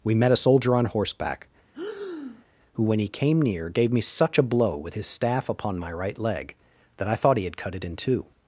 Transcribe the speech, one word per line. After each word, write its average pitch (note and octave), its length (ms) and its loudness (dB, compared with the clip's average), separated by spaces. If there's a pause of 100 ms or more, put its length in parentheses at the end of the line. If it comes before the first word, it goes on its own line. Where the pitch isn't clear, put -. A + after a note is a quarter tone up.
We A2 120 2
met A#2+ 160 4
a A#2+ 60 6
soldier B2+ 420 6
on A#2+ 80 4
horseback, E2+ 640 -4 (1200)
who, A2+ 100 -2
when A2 160 2
he G#2 80 -2
came D#3 340 0
near, F2 280 -2
gave A#2 220 2
me A#2+ 100 2
such - 360 0
a C#3+ 60 6
blow A#2 320 2
with D#2+ 200 -10
his G#2+ 160 -6
staff B2 420 -2
upon G2+ 300 -4
my E2+ 120 -8
right F#2 260 -6
leg, F2 380 -4 (420)
that F#2+ 100 -4
I A2 80 0
thought C3+ 220 4
he F#2+ 80 -2
had E2+ 120 -8
cut F#2 180 -8
it F#2 80 -8
in E2+ 120 -6
two. B2 300 -2 (220)